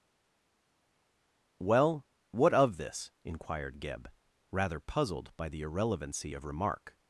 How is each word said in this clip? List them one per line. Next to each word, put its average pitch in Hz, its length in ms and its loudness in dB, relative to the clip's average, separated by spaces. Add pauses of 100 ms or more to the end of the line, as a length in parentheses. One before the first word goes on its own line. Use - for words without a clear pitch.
(1600)
"Well. 135 480 4 (260)
What 135 200 6
of 120 260 6
this?" - 340 -10 (120)
inquired 76 560 -6
Gebb, 62 280 -8 (420)
rather 92 280 0
puzzled 90 580 -2
by 80 120 -6
the 76 140 -8
irrelevancy 78 720 -2
of 69 120 -10
remark. 76 520 -4 (120)